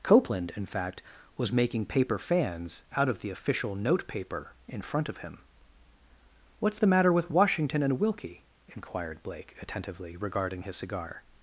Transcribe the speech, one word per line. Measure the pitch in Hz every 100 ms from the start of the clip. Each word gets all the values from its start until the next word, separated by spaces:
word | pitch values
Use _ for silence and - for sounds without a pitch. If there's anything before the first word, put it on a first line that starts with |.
Copeland, | - 220 - 98 90
in | -
fact, | 98 101 90 - - - - -
was | 110
making | 120 120 117
paper | 107 139 127 104
fans | - 175 113 85 85 - -
out | - 139
of | 101
the | 104
official | 92 - - 110
note | 98 110 180 -
paper | 104 92 80 - - -
in | 113
front | - 151 156
of | -
him. | 82 80 - - - - - - - - - - - -
"What's | 208 -
the | 202
matter | 185 180
with | 175 165
Washington | 160 196 - 147 151
and | 139 135
Wilkie?" | 220 208 85 87 _ _ -
inquired | 110 - 92 82 80
Blake, | - 82 - -
attentively | - 101 95 87 85
regarding | 87 101 101 95 92
his | 98
cigar. | 90 92 95 82 - - -